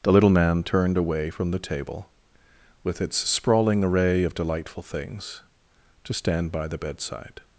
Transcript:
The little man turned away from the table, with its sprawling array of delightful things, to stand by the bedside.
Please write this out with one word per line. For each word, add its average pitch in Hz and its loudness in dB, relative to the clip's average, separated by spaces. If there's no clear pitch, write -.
The 98 4
little 101 8
man 85 4
turned 92 0
away 80 -2
from 87 -6
the 90 -4
table, 73 -8
with 90 -4
its 87 -4
sprawling 110 2
array 92 2
of 82 -2
delightful 82 -6
things, - -10
to - -8
stand 85 -2
by 80 -4
the 82 -6
bedside. - -10